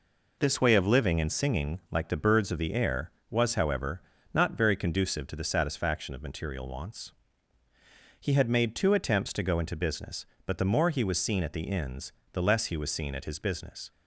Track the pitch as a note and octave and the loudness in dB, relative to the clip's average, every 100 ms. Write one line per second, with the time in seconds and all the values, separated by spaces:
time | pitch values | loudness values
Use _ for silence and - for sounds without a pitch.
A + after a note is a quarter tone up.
0 | _ _ _ _ C#3+ - B2+ G#2+ F#2 B2+ | _ _ _ _ 0 4 6 6 6 4
1 | G#2+ E2 D#2+ - C#3+ F#2+ D2 E2+ _ E2 | 4 2 0 0 0 0 0 -4 _ -4
2 | E2 D#2+ G#2+ A2 F#2+ D#2+ D#2+ A#2 G2 C2 | -2 0 4 4 2 -2 -2 0 -2 -2
3 | F2 _ _ A2+ A#2+ - D#2 C2+ C#2 F2 | -6 _ _ 0 0 2 0 0 -4 -6
4 | _ _ _ C#3+ F3 - A2 G2+ F2 E2+ | _ _ _ 0 0 2 2 2 0 0
5 | F#2 - C#2 D2+ D#2 F2 D2+ - E2+ D2+ | 0 -2 -8 -8 -2 0 0 -2 -2 -2
6 | - C2+ D2 - D2+ C2 C2 B1+ F2 - | -6 -10 -10 -8 -8 -8 -8 -8 -10 -12
7 | - _ _ _ _ _ _ _ _ - | -18 _ _ _ _ _ _ _ _ -20
8 | - _ - C#3 A#2 A#2+ A#2 A#2 G3 G3+ | -20 _ 2 2 4 4 2 2 2 2
9 | - G#2 - - F2+ E2+ E2 D#2+ E2 - | 2 0 0 -2 0 0 0 -2 -2 -2
10 | - - - _ - F#2 F#2+ A#2+ E3+ C#3 | -10 -12 -14 _ -6 0 2 4 2 2
11 | G2+ F#2 - G2 D#2 D#2+ - F#2+ C2+ C2 | 0 0 0 -2 -2 -4 -4 -2 -4 -8
12 | - _ _ F2+ F2+ A2+ - D#2+ D2 - | -12 _ _ -2 2 2 0 -4 -4 -4
13 | D2 C2+ D2+ D2 G2 F2 - - - _ | -4 -6 -8 -6 -4 -4 -8 -14 -16 _